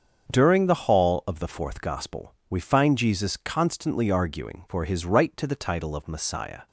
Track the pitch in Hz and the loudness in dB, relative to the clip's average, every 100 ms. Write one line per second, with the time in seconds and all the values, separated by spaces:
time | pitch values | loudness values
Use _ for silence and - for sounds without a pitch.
0 | _ _ - 127 151 190 190 165 - 98 | _ _ 0 4 6 6 4 0 4 4
1 | 90 87 - 80 85 - 73 - 82 67 | 4 2 -2 -6 -6 -4 -8 -6 -8 -8
2 | - - - _ _ 92 - 135 147 127 | -8 -12 -14 _ _ -6 2 4 4 2
3 | 117 95 101 - - 156 170 - 160 117 | 2 0 -2 -4 -6 -2 -2 -2 -4 0
4 | 110 92 87 76 58 - - 90 82 90 | 2 2 0 -4 -10 -12 -8 -6 -2 -4
5 | 87 110 160 - 143 139 - 85 80 73 | 2 2 2 -4 -6 -4 -4 -4 -4 -8
6 | - 78 - 60 53 - - | -8 -8 -6 -8 -10 -14 -18